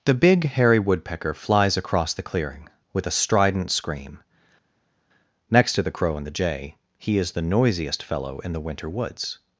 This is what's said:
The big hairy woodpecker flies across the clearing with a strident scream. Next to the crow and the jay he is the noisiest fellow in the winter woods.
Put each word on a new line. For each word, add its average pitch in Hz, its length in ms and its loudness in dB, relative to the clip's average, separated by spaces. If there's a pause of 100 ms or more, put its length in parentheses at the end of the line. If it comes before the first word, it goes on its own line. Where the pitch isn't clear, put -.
The 135 100 4
big 170 340 4
hairy 117 300 6
woodpecker 90 560 -2
flies 101 420 2
across 87 380 -2
the - 80 -8
clearing 73 460 -6 (220)
with 95 140 -2
a 85 60 -4
strident 98 580 2
scream. 73 500 -6 (1300)
Next 120 240 4
to 98 80 0
the 87 80 -2
crow 80 280 -2
and 73 80 -8
the 76 40 -10
jay 73 460 -4 (220)
he 107 180 0
is 90 140 0
the 90 100 -4
noisiest 87 640 0
fellow 67 380 -6
in 87 120 -8
the 80 80 -6
winter 76 280 -8
woods. - 500 -8 (220)